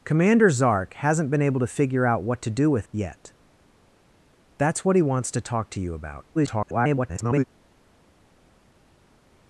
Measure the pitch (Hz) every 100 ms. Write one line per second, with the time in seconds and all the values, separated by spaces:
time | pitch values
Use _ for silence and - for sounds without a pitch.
0 | - 156 185 226 214 127 131 101 92 -
1 | 147 160 143 147 143 131 123 - 139 127
2 | 123 113 98 120 117 107 151 127 - 107
3 | 92 - - _ _ _ _ _ _ _
4 | _ _ _ _ _ - 147 165 190 190
5 | 151 131 120 123 - 117 107 - 90 80
6 | 76 73 - 160 139 110 104 110 120 135
7 | 123 85 117 143 131 _ _ _ _ _
8 | _ _ _ _ _ _ _ _ _ _
9 | _ _ _ _